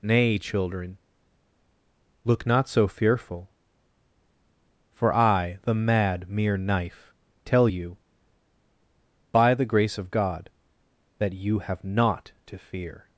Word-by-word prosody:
"Nay, 115 Hz, 0 st, +4 dB
children, 95 Hz, -1 st, -5 dB, 1.2 s
look 120 Hz, 0 st, +1 dB
not 125 Hz, +3 st, +3 dB
so 115 Hz, -5 st, +3 dB
fearful, 95 Hz, -4 st, -2 dB, 1.4 s
for -, -, 0 dB
I, 95 Hz, -6 st, +2 dB
the 115 Hz, -, 0 dB
mad 110 Hz, -5 st, +1 dB
mere 105 Hz, 0 st, -1 dB
knife, 95 Hz, -2 st, -4 dB, 0.3 s
tell 125 Hz, -1 st, +5 dB
you, 90 Hz, -3 st, -3 dB, 1.3 s
by 120 Hz, +2 st, +6 dB
the 135 Hz, +1 st, 0 dB
Grace 105 Hz, -2 st, +1 dB
of 90 Hz, -2 st, -9 dB
God, 95 Hz, -7 st, -3 dB, 0.7 s
that 100 Hz, -3 st, -1 dB
you 100 Hz, +2 st, -2 dB
have 95 Hz, 0 st, -8 dB
naught 105 Hz, -1 st, 0 dB
to -, -, -14 dB
fear. 90 Hz, -4 st, -12 dB
105 Hz, 115 wpm, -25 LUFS, 95-115 Hz, 1.4 s, by